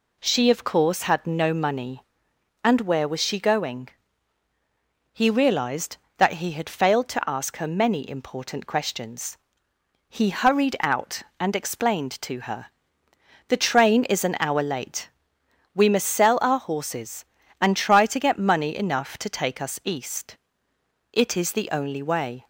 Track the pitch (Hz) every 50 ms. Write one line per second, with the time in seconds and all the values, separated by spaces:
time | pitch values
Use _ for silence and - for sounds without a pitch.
0 | _ _ _ _ - - - 254 240 240 233 - - - - 175 151 160 185 -
1 | - - 165 156 - 170 165 165 160 160 160 160 156 147 139 131 123 123 131 131
2 | _ _ _ _ _ _ _ _ _ _ _ _ - 226 247 240 220 180 170 156
3 | 151 147 160 156 - - 208 196 - 214 214 220 175 135 123 127 127 131 _ _
4 | _ _ _ _ _ _ _ _ _ _ _ _ _ _ _ _ _ _ _ _
5 | _ _ _ - 226 226 214 240 269 269 196 147 123 123 135 160 - - - _
6 | _ _ _ - 190 - 175 160 175 180 151 151 165 - - - 185 185 208 233
7 | 247 - - - - - 139 135 139 - - - 170 156 165 190 226 240 202 147
8 | - - 139 135 - - - 131 127 - - 139 - - - 151 147 - - -
9 | 120 110 120 123 - - - _ _ _ _ _ _ _ _ _ _ _ _ _
10 | _ _ - - 220 202 170 - - 254 277 285 277 269 - - - 147 131 -
11 | - _ - - - _ _ _ 180 190 202 196 - - - _ 233 233 214 165
12 | 139 131 - - - - 131 123 - - 110 113 127 - _ _ _ _ _ _
13 | _ _ _ _ _ _ - _ _ _ 254 254 - - - 240 226 214 214 240
14 | 254 - 196 - - 185 180 - 160 151 143 147 147 143 139 127 - - - -
15 | - - _ _ _ _ _ _ _ _ _ _ _ _ _ 185 208 208 202 196
16 | - - - - 214 220 240 - - 254 262 262 - - 160 151 139 - - 123
17 | 113 - - - - _ _ _ _ _ _ _ 185 196 196 - - - 208 202
18 | 214 226 - 269 - 285 - - 196 196 180 160 147 151 - - 208 180 143 131
19 | 143 - - - - 208 - - 151 131 - - 139 135 - - _ - 180 131
20 | - - - - - - - _ _ _ _ _ _ _ _ _ _ _ _ _
21 | _ _ - - 240 - - 185 175 - - 220 - - - 147 143 139 139 139
22 | 139 151 165 170 143 123 120 127 _